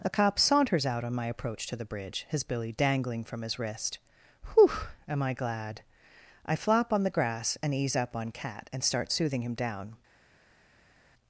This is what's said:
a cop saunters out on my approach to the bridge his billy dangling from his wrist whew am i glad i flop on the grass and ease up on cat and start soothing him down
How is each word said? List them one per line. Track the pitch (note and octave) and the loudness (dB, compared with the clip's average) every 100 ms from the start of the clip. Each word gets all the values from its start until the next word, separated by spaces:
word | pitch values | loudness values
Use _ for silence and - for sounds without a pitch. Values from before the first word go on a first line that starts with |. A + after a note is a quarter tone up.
a | - | -2
cop | - G3+ - | 2 2 4
saunters | - C#4+ C#4 E3 | 4 6 6 2
out | C3 A#2+ | 2 0
on | A#2+ | -2
my | B2 A#2 | -2 -4
approach | - B2+ A2 - | -4 -6 -6 -8
to | |
the | A2+ | -8
bridge | A2 G#2 F#2+ - - | -6 -6 -6 -10 -4
his | D3+ | -6
billy | - A#2+ A2+ | -2 -4 -4
dangling | A2+ C#3 C3+ B2 A2+ | 0 2 2 0 -4
from | A2+ A#2 | -6 -8
his | A2+ - | -6 -4
wrist | A2+ A2+ - - _ _ - _ - | -6 -4 -8 -8 _ _ -20 _ 2
whew | - G4+ - - - - | 8 8 6 -6 -12 -6
am | C#3+ | -2
i | C3+ | -2
glad | B2+ B2 A2+ A2 G#2+ - _ _ - - - | -2 -4 -4 -6 -10 -16 _ _ -20 -20 -16
i | - | -4
flop | D#3 - A3+ A#3+ | -2 4 2 4
on | G#3 | 2
the | F#3+ | 2
grass | E3+ A#2+ A2+ A#2 - | 2 0 0 -4 -2
and | D3+ | -2
ease | C3+ C#3 | 0 2
up | C3 B2 | 0 0
on | A#2 A2+ | -4 -6
cat | - C3 G#2 - | -6 -10 -10 -10
and | C3 | -4
start | - B2 - | 0 0 -2
soothing | - D#3+ C3 | -2 0 0
him | A#2+ | -4
down | A#2 A#2+ G2+ G#2 A2 _ _ _ _ _ _ _ _ _ _ _ _ | -4 -4 -4 -10 -14 _ _ _ _ _ _ _ _ _ _ _ _